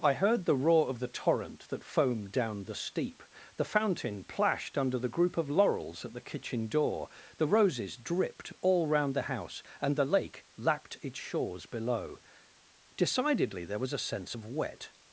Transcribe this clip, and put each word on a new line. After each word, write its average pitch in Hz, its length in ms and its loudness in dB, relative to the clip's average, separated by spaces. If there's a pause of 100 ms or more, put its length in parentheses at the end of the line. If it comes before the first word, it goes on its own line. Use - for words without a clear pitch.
I 143 120 6
heard 202 300 2
the 156 100 4
roar 151 340 6
of 127 80 -4
the 120 100 -2
torrent 101 600 0
that 123 140 -4
foamed 117 480 2
down 110 320 0
the 101 100 -8
steep; - 480 -6 (360)
the - 140 -2
fountain 170 520 0
plashed - 520 -2
under 131 220 0
the 120 160 -2
group 175 240 0
of 160 100 0
laurels 131 560 2
at 113 100 -10
the 120 140 -10
kitchen 117 400 -4
door; 107 400 0 (300)
the 156 80 2
roses 147 520 2
dripped - 540 -4 (100)
all 180 260 4
round 147 280 2
the 131 140 0
house; 107 320 -4 (180)
and 143 160 2
the 139 100 4
lake 156 380 0 (140)
lapped 147 460 -2
its 131 160 -8
shores 101 480 -4
below. 110 500 -2 (760)
Decidedly 185 680 0
there 95 140 -4
was 127 160 -2
a 135 60 -4
sense 101 360 -6
of 113 120 -8
wet. 123 480 -6 (200)